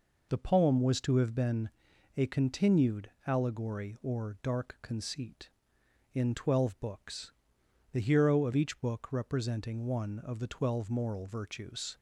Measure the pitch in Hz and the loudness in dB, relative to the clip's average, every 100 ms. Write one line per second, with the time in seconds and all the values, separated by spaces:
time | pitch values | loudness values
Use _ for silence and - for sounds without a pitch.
0 | _ _ _ 123 - 185 165 131 127 127 | _ _ _ -6 2 4 6 6 4 2
1 | - 127 120 117 123 117 110 _ _ _ | 2 2 2 0 0 -2 -4 _ _ _
2 | _ - 131 - 131 - 202 185 127 104 | _ -4 -2 2 0 4 4 6 4 2
3 | 101 _ - 131 123 113 113 104 101 110 | -10 _ -2 0 0 -2 -4 -4 -6 -8
4 | 135 120 107 101 131 123 - - - 113 | -4 -4 -4 -6 -4 -4 -6 -14 -6 -6
5 | - - 117 - - _ _ _ _ _ | -6 -8 -10 -12 -20 _ _ _ _ _
6 | _ 131 123 117 - 131 127 - 117 98 | _ 0 0 0 2 2 2 -2 -10 -10
7 | - - - _ _ _ _ _ _ 127 | -12 -12 -12 _ _ _ _ _ _ -4
8 | 107 147 147 147 139 131 151 - 123 117 | 4 6 6 4 2 0 0 -2 -6 -6
9 | - 131 113 135 117 113 117 113 117 123 | -4 -6 -2 -4 -2 -4 -4 -6 -4 -2
10 | 104 104 - 113 120 - 127 117 104 120 | -4 -6 -8 -6 -8 -2 -2 -2 -2 -2
11 | 117 101 98 113 101 - 101 120 - - | -2 -4 -6 -8 -8 -10 -12 -10 -10 -10